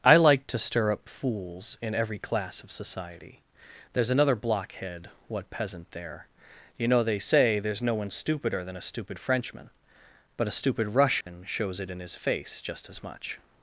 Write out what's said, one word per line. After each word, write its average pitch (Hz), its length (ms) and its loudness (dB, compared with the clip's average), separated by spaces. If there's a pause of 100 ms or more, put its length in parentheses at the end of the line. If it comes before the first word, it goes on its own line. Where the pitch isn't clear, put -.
I 160 120 10
like 151 320 6
to - 100 -4
stir 110 340 2
up 101 140 -2
fools 95 720 -4
in 110 140 -4
every 110 240 -2
class 98 460 -4
of - 80 -14
society. - 720 -6 (520)
There's 120 180 2
another 135 260 4
blockhead, 95 720 -4 (180)
what 101 240 -6
peasant 92 400 -6
there. 85 360 -12 (500)
You 117 100 0
know, 123 160 4
they 110 160 2
say 117 400 4
'there's 101 220 -2
no 120 140 2
one 104 140 -2
stupider 113 540 -2
than 92 140 -8
a 87 40 -8
stupid - 380 -8
Frenchman,' - 520 -4 (680)
but 113 100 0
a 107 40 -2
stupid 123 360 0
Russian 104 560 0
shows 98 380 -4
it 92 100 -6
in 90 80 -6
his 87 160 -6
face - 460 -4
just - 280 -8
as - 140 -12
much. - 380 -12 (220)